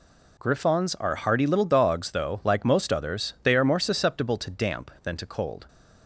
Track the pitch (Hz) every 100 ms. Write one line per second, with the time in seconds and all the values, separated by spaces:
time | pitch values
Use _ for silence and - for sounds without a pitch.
0 | _ _ _ _ 117 139 165 165 180 -
1 | 92 78 - 120 143 185 196 135 107 85
2 | - 87 73 98 107 104 120 165 - 80
3 | 73 95 - - 127 127 135 170 - 196
4 | 180 - 123 113 - 92 107 64 62 -
5 | - 82 98 - 80 50 - - _ _